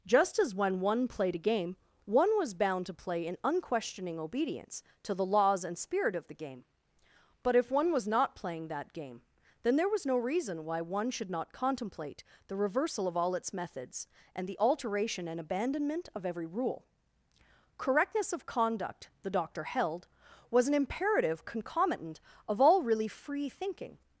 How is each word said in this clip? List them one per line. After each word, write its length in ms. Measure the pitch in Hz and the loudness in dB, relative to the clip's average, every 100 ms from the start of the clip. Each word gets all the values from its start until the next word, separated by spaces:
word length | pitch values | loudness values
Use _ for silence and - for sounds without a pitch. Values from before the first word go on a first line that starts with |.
Just 340 | 175 240 370 - | 4 4 4 2
as 160 | 320 | 0
when 240 | 190 196 190 | 2 0 2
one 280 | 190 233 254 | 2 2 -2
played 280 | - 185 | 0 -2
a 100 | 175 | 0
game 300 | 196 220 170 185 _ _ | 0 0 -2 -8 _ _
one 300 | - 226 381 427 | 0 4 4 2
was 180 | 294 | 0
bound 320 | 180 196 185 180 | 0 0 0 -4
to 60 | |
play 340 | 175 - 170 165 | -8 -4 -4 -4
in 100 | 180 | -2
unquestioning 760 | 254 359 - 226 - - 185 165 | 0 -2 -2 -4 -4 -8 -6 -6
obedience 600 | 160 254 294 127 - - _ _ | -6 -4 -4 -6 -10 -16 _ _
to 100 | - | -6
the 120 | 190 | -2
laws 380 | 190 208 196 196 | 2 4 4 2
and 140 | 175 175 | -2 -8
spirit 380 | - 370 302 | -4 0 0
of 120 | 175 - | -2 -8
the 60 | |
game, 320 | 156 151 131 - _ _ _ _ _ _ _ | -12 -12 -12 -18 _ _ _ _ _ _ _
but 120 | 254 | 2
if 160 | 240 247 | 2 4
one 200 | 269 339 | 2 2
was 160 | 294 202 | 2 2
not 280 | 220 269 | 2 0
playing 320 | - 185 165 160 | -2 -6 -6 -6
that 260 | 151 - | -8 -8
game 280 | 165 139 120 _ _ _ _ | -10 -12 -14 _ _ _ _
then 120 | 233 | 2
there 140 | 277 392 | 4 4
was 180 | 427 269 | 0 2
no 100 | 254 | 0
reason 480 | 240 330 254 165 | 2 -2 -2 -6
why 160 | 156 165 | -4 -4
one 300 | 165 196 233 | -2 -2 -2
should 180 | - 208 | -4 -4
not 240 | 170 - | -4 -6
contemplate 720 | - 262 269 214 - 151 - - - _ | -2 -2 -2 -6 -6 -10 -10 -20 -20 _
the 80 | |
reversal 520 | 196 202 208 311 - 185 | -2 0 2 0 -2 0
of 80 | |
all 200 | 170 175 | 2 0
its 180 | 185 - | 0 -4
methods 540 | 190 - - 127 - - - - | -6 -6 -8 -10 -12 -14 -20 -12
and 140 | - 185 | -8 -8
the 80 | 190 | 2
alteration 680 | 226 311 226 202 202 - 170 | 2 2 -2 -2 -2 -4 -6
and 120 | 165 | -6
abandonment 680 | 160 180 247 294 294 320 - | -4 -2 0 0 -2 -2 -6
of 100 | 208 | -6
every 220 | 175 170 165 | -4 -4 -4
rule. 400 | 190 254 - _ _ _ _ _ _ _ _ _ - | -2 -2 -4 _ _ _ _ _ _ _ _ _ -4
Correctness 560 | - 269 370 440 - | 2 4 4 0 -2
of 140 | 311 - | -6 -4
conduct, 640 | 254 226 226 165 - - _ | 0 2 0 -6 -10 -20 _
the 80 | 196 | -2
doctor 360 | 185 170 - | -2 -2 -6
held, 420 | 151 262 180 175 - _ - - _ | -4 0 0 -2 -10 _ -20 -20 _
was 180 | 247 247 | 2 4
an 60 | |
imperative 720 | 294 277 - 392 403 165 160 | 2 2 0 2 4 2 -2
concomitant 760 | - 233 - 320 370 226 165 156 - - - | -4 -6 -4 0 2 0 -6 -10 -18 -16 -6
of 100 | 208 | 6
all 220 | 277 381 | 6 6
really 260 | 240 220 220 | 4 0 0
free 420 | - - 285 285 | -6 -8 -6 -6
thinking. 500 | - 392 - 135 76 _ _ | -4 -6 -6 -12 -14 _ _